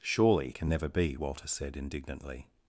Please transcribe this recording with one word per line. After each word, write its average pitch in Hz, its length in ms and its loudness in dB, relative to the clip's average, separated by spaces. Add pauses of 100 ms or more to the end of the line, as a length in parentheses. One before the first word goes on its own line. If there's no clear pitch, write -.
"Surely 98 480 4
can 78 220 -2
never 78 220 2
be," 80 260 2
Walter 69 320 -6
said 71 300 -6
indignantly. 67 720 -8 (200)